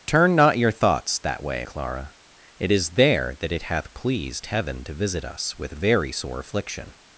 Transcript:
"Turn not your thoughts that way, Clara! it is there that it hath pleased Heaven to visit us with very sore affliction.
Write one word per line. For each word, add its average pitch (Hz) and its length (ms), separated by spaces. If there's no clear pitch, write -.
"Turn 175 280
not 151 220
your 117 140
thoughts - 480
that 65 240
way, 64 220
Clara! 65 520
it 92 120
is 98 280
there 76 420
that 82 120
it 82 100
hath - 320
pleased 90 500
Heaven 71 400
to - 80
visit 90 320
us - 340
with 71 140
very 78 400
sore 65 300
affliction. - 540